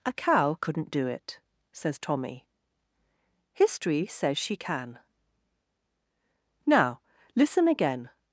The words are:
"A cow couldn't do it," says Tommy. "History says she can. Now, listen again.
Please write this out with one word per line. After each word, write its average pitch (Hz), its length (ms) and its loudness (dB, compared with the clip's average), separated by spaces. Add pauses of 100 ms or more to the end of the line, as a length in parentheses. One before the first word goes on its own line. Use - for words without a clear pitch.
"A 254 80 -2
cow 165 480 2
couldn't 156 320 -4
do 135 160 -2
it," - 340 -10 (320)
says - 260 -6
Tommy. 131 480 -6 (1040)
"History 180 540 0
says 139 300 -2
she - 180 -4
can. 127 440 -8 (1700)
Now, 165 360 4 (340)
listen 311 320 4
again. 135 420 0 (240)